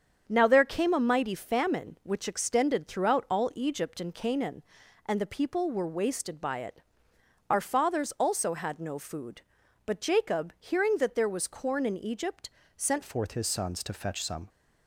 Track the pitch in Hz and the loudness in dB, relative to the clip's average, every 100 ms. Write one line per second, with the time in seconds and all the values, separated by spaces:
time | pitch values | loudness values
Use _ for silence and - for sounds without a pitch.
0 | _ _ - 226 226 262 269 - 349 330 | _ _ 0 6 8 8 6 2 2 4
1 | 240 254 214 190 - 233 359 214 - - | 4 2 0 -4 -2 0 2 -2 -4 -16
2 | - 196 - - - 233 277 220 151 190 | -6 -4 -4 -4 0 2 4 0 -2 -2
3 | 196 269 - 190 240 - 269 294 165 - | 2 2 0 -2 0 -2 -4 -2 -4 -4
4 | 175 - 226 277 196 139 - - - _ | -8 -4 -2 0 -2 -6 -18 -20 -20 _
5 | - 208 202 - 285 349 359 214 170 160 | -4 -2 -2 -2 -2 0 -2 -2 -2 -2
6 | 214 262 - 156 156 127 113 - _ _ | -2 -2 -8 -6 -6 -4 -8 -12 _ _
7 | _ _ _ _ _ 202 - 254 320 330 | _ _ _ _ _ 0 2 2 2 2
8 | 294 - 277 415 196 165 165 156 160 143 | -4 0 2 2 -2 -2 -6 -6 -6 -8
9 | - 156 120 104 _ _ _ _ - 208 | -8 -8 -8 -14 _ _ _ _ -6 -4
10 | - 403 - 165 170 _ - 359 427 403 | 2 2 2 -4 -4 _ -4 0 2 2
11 | 247 - 214 185 - - 254 269 254 190 | 2 2 0 0 -6 -4 -2 0 0 -2
12 | 214 233 349 - - _ _ - - 190 | -6 -4 -6 -6 -20 _ _ -6 -2 -2
13 | - 120 107 120 110 - 90 90 - 101 | -2 -4 -2 -2 -2 -2 -2 -4 -8 -4
14 | 101 95 - 80 87 _ _ _ | -6 -4 -6 -8 -10 _ _ _